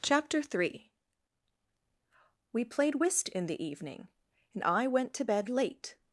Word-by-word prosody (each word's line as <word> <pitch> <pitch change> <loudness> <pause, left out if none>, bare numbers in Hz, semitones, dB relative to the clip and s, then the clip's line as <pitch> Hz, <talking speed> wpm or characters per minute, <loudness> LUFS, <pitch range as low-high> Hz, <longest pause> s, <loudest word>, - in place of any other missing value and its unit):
CHAPTER 295 +2 +3
three 295 0 -2 1.6
We 230 +1 0
played 290 +5 +1
whist 360 +3 +3
in 185 -2 -3
the 165 -1 -5
evening, 145 -2 -10 0.4
and - - -7
I 210 +9 +3
went 255 -1 +1
to 275 - -3
bed 210 -1 0
late. 260 +1 -2
255 Hz, 135 wpm, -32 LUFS, 205-295 Hz, 1.6 s, CHAPTER